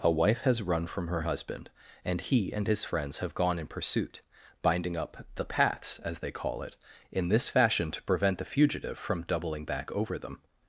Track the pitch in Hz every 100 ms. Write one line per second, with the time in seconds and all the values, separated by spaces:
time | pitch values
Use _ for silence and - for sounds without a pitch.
0 | 85 80 87 117 131 117 87 85 82 -
1 | 85 87 80 73 - - - _ - -
2 | 95 90 - 127 95 - 95 87 - 82
3 | 71 - 87 - 90 87 76 - - 117
4 | 85 - _ _ - _ - 87 87 85
5 | 73 - - - - - 143 - - -
6 | - 85 73 - 65 60 69 - - -
7 | _ 95 87 110 - 127 117 - 80 -
8 | - 90 98 92 92 - 147 - 62 64
9 | - 90 - 80 82 78 76 - - 101
10 | 110 78 - - _ _